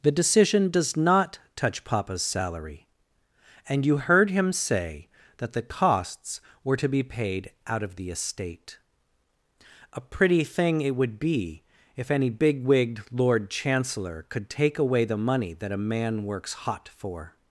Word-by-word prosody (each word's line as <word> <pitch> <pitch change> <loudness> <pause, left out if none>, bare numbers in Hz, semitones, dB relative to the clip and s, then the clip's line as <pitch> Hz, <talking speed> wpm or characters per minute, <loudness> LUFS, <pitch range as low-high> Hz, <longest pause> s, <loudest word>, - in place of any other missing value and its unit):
"The 150 - +6
decision 190 +4 +5
does 170 -4 +1
not 180 +3 +4 0.2
touch - - -2
papa's 90 -3 -3
salary; 85 -5 -5 0.8
and 135 0 0
you 145 0 +4
heard 180 +7 +5
him 190 -1 +2
say 85 - -2 0.3
that - - -8
the - - -2
costs - - -1 0.2
were 135 0 +1
to 145 +2 0
be 135 0 +1
paid 100 -6 -6 0.2
out 110 -1 -3
of 95 -3 -9
the 90 0 -10
estate. 85 0 -7 1.2
A - - -9
pretty 175 +6 +3
thing 165 0 0
it 135 -2 -1
would 125 -5 -1
be 100 - -3 0.3
if 125 -1 -8
any 140 -3 +2
big 140 +3 +1
wigged 125 -5 +2
Lord 120 -5 +1
Chancellor 110 - -2
could 105 -5 -7
take 150 +2 0
away 130 -5 +3
the 110 -1 -3
money 115 -4 -1
that 100 +5 -8
a 100 - -4
man 110 +1 -3
works 100 -2 -6
hot - - -7
for!" 85 -5 -11
125 Hz, 160 wpm, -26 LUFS, 100-150 Hz, 1.2 s, The